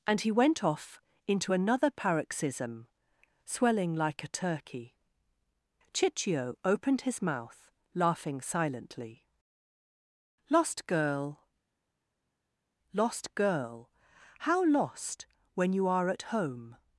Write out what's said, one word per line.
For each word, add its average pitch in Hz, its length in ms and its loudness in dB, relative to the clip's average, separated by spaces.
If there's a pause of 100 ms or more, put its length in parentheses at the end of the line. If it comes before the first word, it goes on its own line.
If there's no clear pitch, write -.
And 214 140 2
he 220 100 0
went 247 320 4
off - 360 -2 (280)
into 196 260 0
another 226 400 2
paroxysm, 131 960 -2 (580)
swelling 202 500 0
like 160 280 -2
a 147 100 -12
turkey. 139 640 -6 (960)
Ciccio 156 720 0
opened 247 380 2
his - 200 -4
mouth, 131 500 -6 (220)
laughing 165 480 0
silently. 123 840 -6 (1200)
"Lost - 380 2
girl! 147 600 -2 (1500)
Lost - 420 -2
girl! 131 560 -2 (500)
How 359 260 2
lost, - 600 0 (280)
when 185 180 2
you 190 140 2
are 185 220 2
at - 240 -4
home?" 123 440 -4 (220)